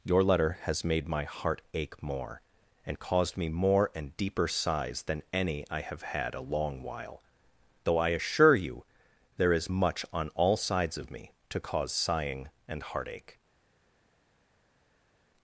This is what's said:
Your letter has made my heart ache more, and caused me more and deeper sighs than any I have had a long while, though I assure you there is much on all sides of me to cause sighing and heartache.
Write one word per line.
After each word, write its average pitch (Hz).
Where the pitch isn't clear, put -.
Your 90
letter 85
has 82
made 80
my 76
heart -
ache 78
more, 71
and -
caused 90
me 85
more 95
and 73
deeper 95
sighs 69
than 76
any 87
I 76
have -
had 62
a 64
long 76
while, 117
though 85
I 82
assure 143
you 67
there 90
is 82
much 92
on 78
all 92
sides 90
of 71
me -
to -
cause 73
sighing 73
and 76
heartache. -